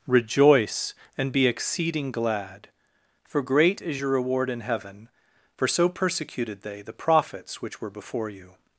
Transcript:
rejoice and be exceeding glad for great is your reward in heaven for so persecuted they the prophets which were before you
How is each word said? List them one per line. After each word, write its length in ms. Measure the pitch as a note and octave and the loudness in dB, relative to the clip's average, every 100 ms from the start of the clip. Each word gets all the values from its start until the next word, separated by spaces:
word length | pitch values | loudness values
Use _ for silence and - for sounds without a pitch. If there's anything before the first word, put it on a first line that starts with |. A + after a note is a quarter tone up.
| - | 4
rejoice 880 | B2 A2+ C#3 D3 C#3 G#2 - - - - | 2 4 6 8 8 4 -4 -8 -12 -14
and 160 | - C3+ | -6 -2
be 140 | C3+ | 2
exceeding 640 | B2+ A#2+ - - E3 D#3 C3+ | 2 0 -6 -4 -4 -4 -4
glad 580 | A#2 A#2 G#2+ F#2+ G2 - _ _ _ _ _ | -2 -2 -2 -6 -14 -20 _ _ _ _ _
for 200 | _ D3 | _ -4
great 400 | C3 C3+ E3+ G3+ | 2 4 4 2
is 180 | G3 C#3 | -6 -4
your 100 | C#3 | 0
reward 380 | C3+ B2+ C3 B2+ | 0 0 0 -2
in 140 | A#2+ | -4
heaven 480 | A2+ A2+ G2 G2+ A2+ _ _ _ _ | -2 -4 -4 -16 -20 _ _ _ _
for 140 | _ C3 | _ -2
so 220 | - F3 | 2 0
persecuted 720 | F3+ F#3 - D3+ - A#2 G2+ | 2 -4 -2 -8 -6 -6 -6
they 180 | G#2+ G#2 | -10 -10
the 140 | G#2 | -12
prophets 680 | - - D#3+ - F#2 - - | -6 2 2 2 -12 -12 -10
which 220 | A2+ - | -10 -8
were 80 | A2 | -8
before 400 | G2+ - A#2+ A2 | -8 -8 -6 -6
you 240 | G2 F#2 F#2 _ | -8 -18 -20 _